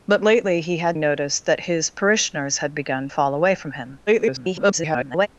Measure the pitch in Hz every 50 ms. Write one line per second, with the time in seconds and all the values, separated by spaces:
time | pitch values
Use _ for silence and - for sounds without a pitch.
0 | _ - 202 180 185 214 220 240 175 196 175 170 156 175 175 160 175 170 170 160
1 | 151 151 147 147 143 143 - - - 175 156 - - - 175 165 156 - _ -
2 | 196 196 214 208 - - - 151 139 139 139 - 147 143 147 151 135 - 135 131
3 | 135 139 - - 143 139 139 143 170 190 190 - - 151 139 151 120 127 139 -
4 | - 208 220 226 220 185 135 135 - 185 185 - - 202 196 - 165 156 156 147
5 | 135 135 127 175 202 - -